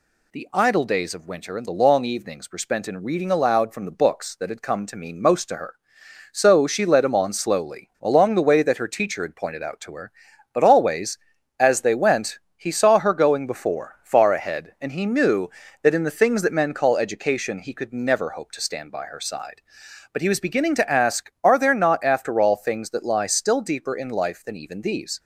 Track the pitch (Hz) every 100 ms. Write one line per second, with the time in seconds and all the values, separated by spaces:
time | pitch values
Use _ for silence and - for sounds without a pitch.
0 | _ _ _ 143 - 185 240 202 117 98
1 | 87 90 80 87 - 98 120 87 131 139
2 | 120 120 98 78 - - - 110 104 92
3 | 104 170 185 180 127 113 113 117 95 -
4 | 135 - - - 92 90 - 104 101 104
5 | 82 85 135 175 - 82 85 _ _ _
6 | - - - - 208 180 143 - 196 143
7 | 135 107 95 101 - 98 78 71 _ _
8 | 104 143 202 202 143 151 151 123 117 -
9 | 104 - 85 - 85 78 76 - - 76
10 | 90 _ - _ _ 120 175 262 110 80
11 | 104 - _ _ _ _ 131 123 123 113
12 | 202 127 107 - _ _ 175 - 214 220
13 | 202 165 147 143 131 120 110 80 - -
14 | _ 123 107 90 95 78 80 _ 135 147
15 | 202 254 220 104 90 - - _ 151 160
16 | 160 - 233 226 175 160 147 143 135 104
17 | 107 104 143 135 - 95 - - 117 123
18 | 127 123 80 - 76 - - 80 76 71
19 | 69 78 - 69 - - _ _ - -
20 | _ - 180 196 175 247 330 277 - 135
21 | 120 - - _ 190 254 269 254 170 165
22 | 139 131 - 113 104 104 - 110 107 117
23 | 117 110 101 - - 262 196 139 - 127
24 | 131 107 87 87 - 98 76 90 214 156
25 | - -